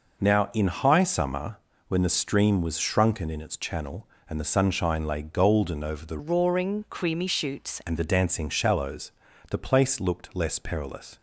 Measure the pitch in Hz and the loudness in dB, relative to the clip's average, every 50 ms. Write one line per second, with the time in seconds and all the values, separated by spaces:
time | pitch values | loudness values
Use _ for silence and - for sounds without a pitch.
0 | _ _ _ _ 98 101 104 104 98 - - 110 101 92 - - - 131 151 175 | _ _ _ _ 2 4 4 4 2 0 0 0 0 0 0 2 4 4 6 6
1 | 190 - - - 73 67 65 71 73 - 107 _ _ _ _ _ _ _ 95 92 | 4 2 0 -2 -2 -2 -2 -6 -6 -8 -10 _ _ _ _ _ _ _ 0 2
2 | 90 87 - - - - - 101 104 104 101 92 85 82 80 - - - - 107 | 2 2 0 -2 -2 0 2 4 4 4 4 2 0 -2 -2 -4 -6 0 2 4
3 | 107 113 107 - 90 78 80 76 78 76 - - - - - 82 73 69 76 104 | 4 4 2 0 -4 -6 -4 -6 -8 -10 -10 -10 -8 -6 -4 -6 -6 -6 -8 -10
4 | - _ _ _ _ - 78 78 76 - - 101 95 98 92 - 90 85 80 80 | -14 _ _ _ _ -6 -4 -4 -4 0 2 2 2 2 2 2 0 0 0 0
5 | 78 78 76 76 76 78 - 90 92 104 107 107 101 85 80 73 76 78 78 76 | 0 -2 -4 -4 -6 -4 2 4 6 6 6 4 4 2 -2 -4 -2 -4 -4 -6
6 | 78 - 82 76 104 156 170 175 175 180 175 180 180 190 208 214 208 _ - - | -8 -8 -8 -8 -4 -2 0 0 2 2 0 0 -2 -2 -4 -4 -6 _ -8 -4
7 | 190 165 160 165 180 185 - - - 139 139 - _ - - - - - 82 73 | -4 -2 -2 -2 -2 -4 -4 -4 -4 -6 -6 -8 _ -12 -12 -10 -6 -4 -2 -2
8 | 82 80 95 92 92 87 - - 78 76 - - - 110 101 80 69 69 76 76 | 0 2 2 2 2 2 0 -4 -4 -4 -4 0 0 2 2 2 0 -4 -6 -10
9 | - - _ _ _ _ _ - - - - 98 - - 131 131 135 - - - | -12 -16 _ _ _ _ _ -20 -10 -8 -8 -6 -2 2 2 2 2 2 0 0
10 | 95 92 87 - - - - 90 85 78 - - _ - 87 80 71 67 - - | 0 0 0 -2 -6 -10 -4 -2 -2 -2 -2 -6 _ -4 -4 -4 -4 -6 -10 -12
11 | - - - _ | -14 -18 -20 _